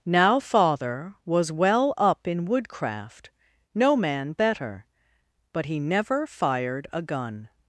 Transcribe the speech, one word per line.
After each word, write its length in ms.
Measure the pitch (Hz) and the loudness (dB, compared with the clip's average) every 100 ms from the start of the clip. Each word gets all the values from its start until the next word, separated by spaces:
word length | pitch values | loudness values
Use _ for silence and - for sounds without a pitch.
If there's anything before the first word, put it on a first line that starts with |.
Now 340 | - 175 185 262 | 2 4 4 4
father 720 | - 220 170 143 123 123 175 - - | 2 4 4 2 -4 -6 -10 -14 0
was 260 | 170 160 | 0 0
well 420 | 156 190 226 277 - | 2 2 4 0 2
up 280 | 202 160 - | 2 2 -2
in 200 | 175 170 | -4 -2
woodcraft, 840 | 254 226 - 123 107 107 - - _ _ _ _ | -2 -4 -6 -6 -6 -12 -18 -20 _ _ _ _
no 240 | 208 269 285 | 2 2 4
man 340 | 165 139 139 | 0 -2 -6
better, 540 | 156 220 214 123 98 - _ _ _ _ _ _ | 0 0 0 -8 -10 -18 _ _ _ _ _ _
but 140 | 165 147 | -6 -4
he 120 | 156 | -4
never 480 | 147 190 214 262 302 | 0 -2 0 -4 -4
fired 640 | - 147 127 127 131 143 | -2 -2 0 -4 -6 -8
a 80 | 165 | -10
gun. 480 | 160 139 120 107 110 _ | -6 -6 -6 -10 -16 _